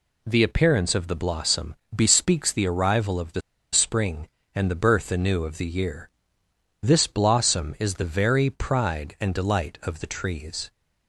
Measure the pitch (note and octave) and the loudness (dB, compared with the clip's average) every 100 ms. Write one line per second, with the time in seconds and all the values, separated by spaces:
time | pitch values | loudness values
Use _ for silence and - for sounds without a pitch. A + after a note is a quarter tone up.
0 | _ _ - A#2 A2 - E3 C3 F#2 G2+ | _ _ 0 2 2 4 4 4 2 -2
1 | E2+ E2 F2 D#2+ - - C#2 - _ G#2+ | -2 -4 -4 -4 -2 -2 -4 -14 _ 0
2 | A2 - - E3+ - - F#2+ F2 F#2 A2 | 4 4 4 0 0 0 0 2 2 2
3 | G2+ F2+ E2 - - _ _ - - A2+ | 0 -4 -4 -8 -10 _ _ 0 2 0
4 | G2+ D#2 D#2 _ _ G2+ F#2+ E2+ A2+ G#2 | -2 -6 -12 _ _ -2 -2 2 2 2
5 | - F2+ F#2 F#2 D#2 D2+ E2+ F2+ F#2 D#2 | 0 -2 0 0 -4 -6 -6 -2 -4 -6
6 | - _ _ _ _ _ _ _ G#2+ D#3+ | -18 _ _ _ _ _ _ _ 2 4
7 | - - G#2 A#2 A2 F#2+ D#2 - G#2+ F2+ | 4 2 4 4 2 -2 -4 -4 -4 -2
8 | F2 E2+ G#2+ C3 C#3 - - C3 G#2 D#2 | -4 0 2 2 0 -2 -2 0 0 -4
9 | D2+ - G2+ F#2 F#2 G2+ D2+ - - D#2 | -8 -6 -4 -2 0 0 -2 -8 -10 -8
10 | - - G2 D#2+ D#2+ - - _ _ _ | -10 -6 -6 -6 -10 -12 -12 _ _ _